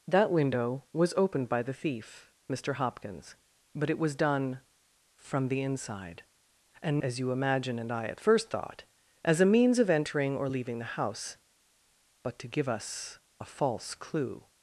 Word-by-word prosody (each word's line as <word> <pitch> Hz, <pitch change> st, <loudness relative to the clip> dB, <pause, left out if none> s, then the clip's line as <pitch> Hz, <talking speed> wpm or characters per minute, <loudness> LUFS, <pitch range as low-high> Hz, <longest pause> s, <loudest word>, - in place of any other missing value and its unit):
That 195 Hz, +2 st, +6 dB
window 130 Hz, -5 st, +2 dB
was 170 Hz, +3 st, +3 dB
opened 180 Hz, -9 st, +2 dB
by 120 Hz, 0 st, +1 dB
the 135 Hz, +2 st, -6 dB
thief, 130 Hz, -7 st, -7 dB, 0.2 s
Mister -, -, -2 dB
Hopkins, -, -, -5 dB, 0.4 s
but 150 Hz, +1 st, 0 dB
it 160 Hz, -, -2 dB
was 155 Hz, -3 st, 0 dB
done 135 Hz, -3 st, +1 dB, 0.5 s
from 135 Hz, -2 st, -2 dB
the 135 Hz, 0 st, 0 dB
inside 115 Hz, -10 st, -6 dB, 0.6 s
and 150 Hz, -1 st, 0 dB
as 130 Hz, -2 st, -2 dB
you 130 Hz, -1 st, -1 dB
imagine 130 Hz, -2 st, 0 dB
and 115 Hz, +1 st, -6 dB
I 115 Hz, -1 st, -3 dB
at -, -, -7 dB
first 225 Hz, +1 st, +5 dB
thought, -, -, -6 dB, 0.4 s
as 165 Hz, +1 st, +4 dB
a 190 Hz, -, +9 dB
means 245 Hz, +4 st, +7 dB
of 240 Hz, -, +5 dB
entering 145 Hz, -3 st, +2 dB
or 140 Hz, +1 st, -2 dB
leaving 125 Hz, -3 st, -4 dB
the 115 Hz, -, -7 dB
house, -, -, -4 dB, 0.8 s
but 125 Hz, -1 st, -7 dB
to 125 Hz, -, -10 dB
give 150 Hz, +2 st, -2 dB
us 110 Hz, -4 st, -5 dB, 0.2 s
a -, -, -11 dB
false -, -, -2 dB
clue. -, -, -5 dB
135 Hz, 170 wpm, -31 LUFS, 125-160 Hz, 0.8 s, a